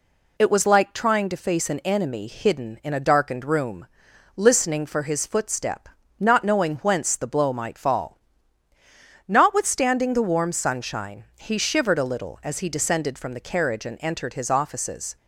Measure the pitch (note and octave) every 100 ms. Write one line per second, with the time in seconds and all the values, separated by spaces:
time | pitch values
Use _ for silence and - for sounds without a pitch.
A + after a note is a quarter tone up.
0 | _ _ _ _ G#3+ G3+ G3+ G3+ G3 -
1 | A#3 G#3+ G3 F3+ - E3+ - C#3+ F#3 G#3
2 | D#3 A#2 G#2 - G#3+ D3 A#2 A2+ D3 C#3+
3 | C3+ D3 C#3+ B2+ C3 D#3 B2+ F2+ - _
4 | _ - _ - G#3+ B3+ F3 D3+ D3+ D3+
5 | C#3 D3 - G#3+ - - A#2+ - - _
6 | _ _ G#3+ A#3+ G3+ G#3 E3 D3+ G3+ F3+
7 | B2 - B2 D3 C#3+ B2 A2+ - C#3 A#2
8 | D#2+ _ _ _ _ _ _ _ _ -
9 | - - - G#3+ F#4 G4+ - - B3+ B3+
10 | B3+ A#3+ G#3+ E3 E3+ E3+ D3 B2+ - A#2
11 | G2+ G2+ - _ - G#3+ - D#4 A3+ D3+
12 | B2+ B2 F#2+ G#1+ - - F3+ D3 - E3+
13 | C#3+ C3 C3 B2 - F3+ D3+ A2 A#2+ A#2
14 | D#3+ E3 C3 - B2+ C3 D3 A#2+ - D#2
15 | - -